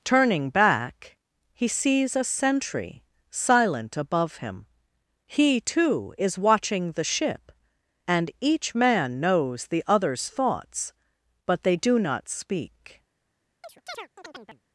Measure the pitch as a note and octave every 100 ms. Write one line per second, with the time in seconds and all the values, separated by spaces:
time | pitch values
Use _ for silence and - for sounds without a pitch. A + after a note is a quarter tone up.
0 | - C4 B3+ E3+ C#3 F#3+ G#3 A#2 B2 -
1 | - _ _ _ _ _ A#3+ - C#4 C4+
2 | C4+ C4 B3+ - C4+ C#4 - B2 F2 -
3 | _ _ _ - - A#3+ A3+ B2+ A2 D3
4 | C#3+ F3 E3 - A#2 F#2+ - _ _ _
5 | _ _ _ - D4 B3+ - D#4+ E4+ D#3+
6 | G2+ - F#3+ F#3 G#3 G#3+ - G3 F3 D#3+
7 | D#3 - D#4 - - _ _ _ _ _
8 | - F3 E3 - C4+ D#4 - A#3 B3 A3
9 | C3 B2 E3+ F#3 C3+ B2 - E3+ - G#3
10 | F3+ B2+ - - B3+ A#2+ - - - _
11 | _ _ _ _ - F3+ F#3+ F3 B3 A#3+
12 | F3+ B2 - - - F#3 A2+ _ - -
13 | _ _ _ _ _ _ E5 - - D#5+
14 | D#4+ - F4 C#4+ G#3 C#3+ _